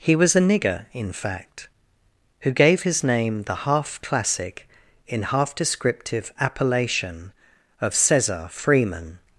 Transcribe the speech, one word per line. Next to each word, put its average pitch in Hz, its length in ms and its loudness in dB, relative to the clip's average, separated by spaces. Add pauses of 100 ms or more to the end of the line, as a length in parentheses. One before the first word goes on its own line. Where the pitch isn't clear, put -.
He 160 120 4
was 170 200 4
a 190 40 8
nigger, 180 540 2
in 107 180 -6
fact, - 560 -10 (720)
who 139 100 0
gave 147 320 4
his 175 220 -2
name 113 400 0
the 101 100 -6
half 143 480 -2
classic - 680 -4 (400)
in 110 180 -4
half 139 300 -2
descriptive - 840 -4
appellation 120 960 -2 (480)
of 107 120 -2
Cesar 101 560 2
Freeman. 90 720 0 (180)